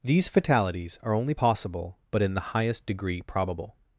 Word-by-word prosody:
These 160 +8 +4
fatalities 95 - +2
are 110 - 0
only 125 +8 +1
possible 95 - 0
but 110 - +1
in 95 -1 +1
the 95 - -4
highest 115 +1 0
degree 95 -4 -4
probable. 90 -3 -4
100 Hz, 165 wpm, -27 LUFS, 90-115 Hz, -, These